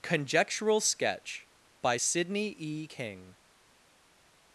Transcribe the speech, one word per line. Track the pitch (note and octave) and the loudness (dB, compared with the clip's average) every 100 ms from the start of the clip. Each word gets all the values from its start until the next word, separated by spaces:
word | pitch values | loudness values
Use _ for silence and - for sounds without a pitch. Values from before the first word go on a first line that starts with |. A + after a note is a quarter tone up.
(Conjectural | - E3 C#3 D#3+ G3+ - G#3+ G#3+ | 0 0 4 2 2 0 2 4
sketch | - - A2+ F#2 - - - _ _ _ | 2 2 0 0 -8 -12 -14 _ _ _
by | C3 A#2+ | 2 2
Sidney | - E3+ F3 G3+ G#3+ - | 2 0 0 -2 -4 -4
E. | D#3 D3+ | -6 -6
King.) | D#3 - A#2 F#2+ F#2 G2+ _ _ _ _ _ _ _ _ _ _ _ | -8 -8 -8 -8 -16 -20 _ _ _ _ _ _ _ _ _ _ _